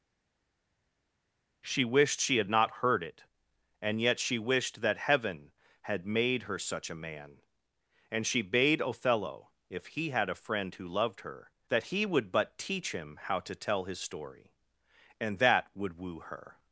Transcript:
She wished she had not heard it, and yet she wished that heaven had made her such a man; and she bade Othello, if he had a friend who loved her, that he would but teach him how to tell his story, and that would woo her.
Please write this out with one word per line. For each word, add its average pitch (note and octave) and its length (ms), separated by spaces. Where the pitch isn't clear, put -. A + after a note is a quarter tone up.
She - 160
wished C3+ 380
she C3+ 160
had G2+ 140
not A2 340
heard A2+ 220
it, - 180
and G#2+ 200
yet A#2+ 180
she - 180
wished A#2+ 440
that G#2+ 280
heaven G2 440
had G2 220
made A#2 380
her G2 160
such - 320
a E2 100
man; D2 360
and A2+ 160
she A#2+ 160
bade B2+ 380
Othello, G#2 680
if F2+ 180
he D#3 220
had A2 200
a F2 140
friend G2+ 320
who F#2 140
loved G#2+ 320
her, C2+ 320
that A#2 160
he G3+ 200
would C3 280
but G#2+ 260
teach - 320
him D2+ 260
how - 220
to F#2 160
tell G2 300
his F#2 160
story, C#2 500
and G#2 180
that A#2 340
would G2 240
woo F2 220
her. - 380